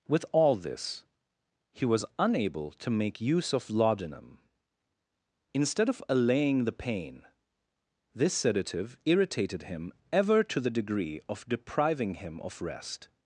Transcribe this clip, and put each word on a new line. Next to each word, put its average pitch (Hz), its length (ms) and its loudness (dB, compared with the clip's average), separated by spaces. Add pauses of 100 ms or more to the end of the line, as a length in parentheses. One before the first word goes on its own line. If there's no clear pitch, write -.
With 156 240 2
all 156 240 6
this, 82 500 -8 (640)
he - 140 -4
was 113 200 4 (140)
unable 101 520 0
to - 180 -6
make 107 320 0
use 156 320 0
of 131 160 -2
laudanum: 107 680 0 (1120)
instead 147 360 0
of - 200 -6
allaying 131 560 4
the 113 60 0
pain, 82 520 -8 (920)
this 147 200 2
sedative 101 720 -2
irritated 156 580 0
him 85 300 -10 (180)
ever 208 320 4
to - 160 -2
the 123 100 0
degree 104 600 -2
of - 180 -8
depriving 123 680 -2
him 82 260 -10
of - 200 -10
rest. - 460 -10 (180)